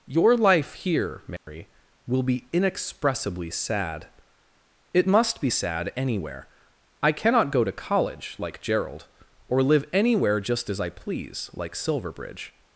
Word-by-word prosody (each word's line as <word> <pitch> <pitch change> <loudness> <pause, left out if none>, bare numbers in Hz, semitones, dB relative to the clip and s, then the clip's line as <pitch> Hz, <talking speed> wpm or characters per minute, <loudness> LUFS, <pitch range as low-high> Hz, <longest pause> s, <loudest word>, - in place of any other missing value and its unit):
"Your 170 - +5
life 190 - +4
here, 175 -4 -2
Mary, 80 +2 -13 0.4
will 130 +1 +1
be 125 -1 -2
inexpressibly 130 - -1
sad." 85 -4 -2 0.9
"It 180 +1 +4
must 225 +4 +4
be 135 - 0
sad 85 -6 0
anywhere. 125 -7 -4 0.5
I 150 +1 +5
cannot 220 - +3
go 120 -4 +3
to 95 - -3
college, - - -2
like - - -8
Gerald, - - -3 0.4
or 130 +1 +3
live 145 +1 +4
anywhere 200 - +3
just 120 +3 -2
as 100 0 -3
I 90 -4 -3
please, 90 - -7
like - - -8
Silverbridge." - - -5
130 Hz, 135 wpm, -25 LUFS, -, 0.9 s, Your